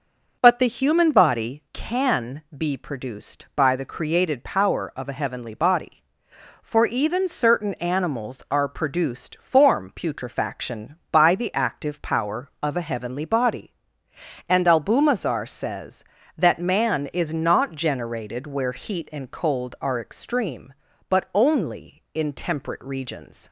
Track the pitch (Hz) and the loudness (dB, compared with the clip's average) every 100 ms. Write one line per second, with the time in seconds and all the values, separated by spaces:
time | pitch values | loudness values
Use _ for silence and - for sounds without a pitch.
0 | _ _ _ _ 247 240 254 - 269 339 | _ _ _ _ 6 6 0 2 2 4
1 | 330 233 160 120 113 143 _ - - 247 | 4 6 4 2 -4 -8 _ -10 -6 -2
2 | 277 147 117 147 _ 135 156 135 - 139 | 0 0 -2 -10 _ -4 -4 -4 -6 -8
3 | 127 104 - - - - 135 131 131 - | -6 -8 -10 -12 -8 2 2 2 -4 -6
4 | 156 170 175 131 - 190 202 127 98 - | 0 0 0 -4 -4 0 2 0 -4 -6
5 | 131 131 143 123 117 110 170 180 - _ | -8 -4 -4 -4 -10 0 2 2 -4 _
6 | _ _ _ - - - - 226 226 247 | _ _ _ -20 -20 -20 0 2 2 2
7 | 294 359 381 - 233 233 208 - 175 185 | 0 0 0 2 4 4 0 -4 -2 0
8 | 180 127 107 131 - 143 139 - 151 156 | 0 -4 -6 -10 -2 0 0 -2 -4 0
9 | 156 123 - - - 262 285 131 92 - | -2 -2 -10 -14 0 4 6 4 -4 -6
10 | 165 - 123 - 107 - - 113 120 156 | -6 -6 -6 -4 -4 -4 -8 -6 -10 -16
11 | _ 160 160 190 233 - 127 - 147 147 | _ 4 4 4 -2 -2 -2 -2 -8 -6
12 | - 127 107 113 135 _ 151 151 151 127 | -2 -2 0 -6 -8 _ -4 -2 -2 -4
13 | 123 131 156 226 247 131 - _ _ _ | -4 -6 -2 0 0 -2 -12 _ _ _
14 | _ - - - - 180 175 160 147 240 | _ -20 -20 -20 0 2 6 4 4 4
15 | 302 220 139 117 117 - 120 98 78 - | 4 2 0 -2 -4 -4 -4 -6 -8 -12
16 | - _ _ - 175 - 175 190 226 151 | -14 _ _ 2 2 4 0 2 2 0
17 | 143 180 156 160 165 190 262 151 156 131 | -2 -2 -2 0 2 2 2 -2 -2 0
18 | 117 117 107 120 143 139 127 - - 185 | -2 -6 -4 -8 -4 -2 -2 -4 -6 -6
19 | - 147 131 - 165 131 123 - 143 123 | -6 -10 -10 -2 -2 0 -4 -6 -4 -4
20 | - - - 247 202 110 - - _ _ | -4 -8 -4 -2 -2 -6 -16 -20 _ _
21 | _ 185 - 196 277 302 143 98 78 _ | _ -2 2 2 4 2 -2 -6 -12 _
22 | _ 156 151 139 - 151 - - 135 135 | _ -4 -2 -2 -4 -4 -4 -8 -6 -6
23 | 127 95 76 - - | -6 -10 -8 -6 -4